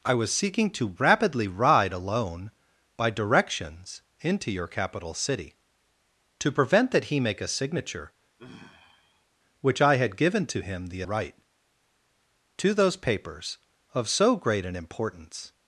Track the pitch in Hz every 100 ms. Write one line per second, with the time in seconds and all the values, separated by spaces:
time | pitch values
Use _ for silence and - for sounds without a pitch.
0 | - 123 110 - 202 196 214 - 113 87
1 | 139 214 208 131 104 90 127 139 98 92
2 | 95 117 98 85 101 _ _ _ _ -
3 | 113 110 104 147 - - 78 82 92 -
4 | _ _ 151 196 - 92 85 - 95 101
5 | 85 82 - 98 76 _ _ _ _ _
6 | _ _ _ _ 151 135 127 202 254 165
7 | 117 147 120 104 92 - 139 165 - 87
8 | 73 _ _ _ 127 117 76 - _ _
9 | _ _ _ _ _ _ 135 123 143 135
10 | 120 98 156 214 147 107 92 92 90 90
11 | 92 107 92 _ _ _ _ _ _ _
12 | _ _ _ _ _ - 190 214 190 -
13 | 131 98 85 80 - - _ _ _ 127
14 | 110 - 214 220 - 104 90 90 82 -
15 | 110 87 80 - - _